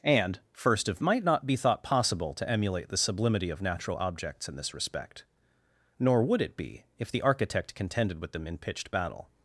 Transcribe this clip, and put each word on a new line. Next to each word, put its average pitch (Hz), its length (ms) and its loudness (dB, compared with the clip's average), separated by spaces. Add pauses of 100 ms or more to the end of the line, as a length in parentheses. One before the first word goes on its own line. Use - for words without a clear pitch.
And, 101 360 4 (120)
first - 380 2
of 92 140 -2
might 202 240 2
not 156 200 2
be 131 120 0
thought - 260 2
possible 87 520 0
to - 140 -6
emulate 104 380 0
the 98 100 -4
sublimity 104 520 0
of 80 120 -6
natural 90 360 -2
objects 85 500 -6
in 73 80 -10
this 69 180 -8
respect; - 520 -8 (720)
nor 127 240 6
would 196 180 2
it - 140 -4
be, 62 300 -10 (120)
if - 140 -6
the 123 100 -2
architect 110 540 0
contended 92 460 -2
with 82 100 -8
them 80 160 -6
in 82 100 -6
pitched - 320 -8
battle. 85 400 -4 (140)